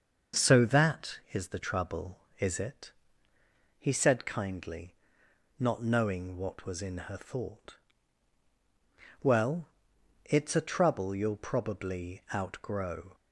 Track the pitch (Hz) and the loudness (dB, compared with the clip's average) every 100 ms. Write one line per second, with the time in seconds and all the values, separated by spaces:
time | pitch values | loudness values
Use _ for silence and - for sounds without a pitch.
0 | _ _ _ - - 131 117 139 160 - | _ _ _ -2 6 8 8 6 4 0
1 | - - _ 101 90 92 - 95 87 82 | -10 -14 _ -6 -6 -8 -4 -2 -2 -4
2 | 87 - _ - 98 87 107 - - _ | -8 -14 _ -4 -2 -2 -6 -8 -20 _
3 | _ _ _ _ _ _ _ _ - 131 | _ _ _ _ _ _ _ _ -2 4
4 | 151 123 - - 98 92 85 82 87 _ | 4 4 -2 -4 -4 -4 -8 -10 -12 _
5 | _ _ _ _ _ _ 123 113 117 117 | _ _ _ _ _ _ -2 0 2 2
6 | 107 92 90 90 92 - - 87 98 90 | 2 -2 -6 -6 -6 -6 -8 -6 -6 -6
7 | - 95 - 131 104 101 - - _ _ | -8 -10 -8 -6 -6 -10 -20 -20 _ _
8 | _ _ _ _ _ _ _ _ _ _ | _ _ _ _ _ _ _ _ _ _
9 | - - 143 117 113 170 - _ _ _ | -20 0 4 6 4 -2 -6 _ _ _
10 | _ _ - 147 147 165 - - 175 123 | _ _ 0 0 2 -2 -2 4 4 4
11 | 95 98 107 104 - 123 110 98 95 92 | -4 0 0 -2 -2 -2 -2 -6 -4 -4
12 | 87 90 - 104 92 - - 101 92 80 | -6 -10 -6 -4 -4 -8 -6 -4 -4 -6
13 | 90 - _ | -10 -20 _